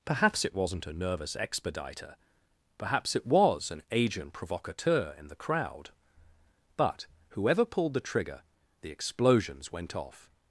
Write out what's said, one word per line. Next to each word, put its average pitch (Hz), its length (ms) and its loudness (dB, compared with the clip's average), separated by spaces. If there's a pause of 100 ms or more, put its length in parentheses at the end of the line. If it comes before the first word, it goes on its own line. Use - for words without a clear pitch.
Perhaps 208 380 4
it - 120 -2
wasn't 92 320 0
a 76 60 -8
nervous 85 420 -2
expediter, 78 800 -6 (640)
perhaps - 380 -2
it - 120 -2
was 160 420 4
an 78 220 -10
agent 107 420 0
provocateur 92 880 -2
in 76 80 -16
the 73 80 -14
crowd. 78 560 -4 (840)
But, - 300 0 (240)
whoever 156 360 2
pulled 165 280 -2
the 131 60 0
trigger, 85 420 -4 (400)
the 82 80 -10
explosions 95 840 2
went 85 240 -8
off. - 360 -10 (180)